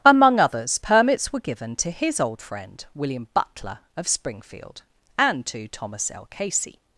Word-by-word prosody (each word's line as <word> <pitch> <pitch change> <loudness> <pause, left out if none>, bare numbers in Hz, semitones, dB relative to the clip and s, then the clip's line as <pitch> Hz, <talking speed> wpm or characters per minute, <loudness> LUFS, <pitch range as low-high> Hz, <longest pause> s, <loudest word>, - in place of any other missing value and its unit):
Among 270 -4 +9
others 115 +1 +2
permits 230 +7 +4
were 275 - -4
given 115 - -8
to 170 +8 -1
his 310 - -2
old 110 -1 -3
friend 100 -2 -13
William 135 -5 -6
Butler - - -3 0.2
of - - -8
Springfield - - -4 0.3
and 125 -3 +2
to 110 -4 -7
Thomas 105 -1 -5
L. - - -16
Casey. 200 -2 -3
140 Hz, 155 wpm, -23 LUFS, -, 0.3 s, Among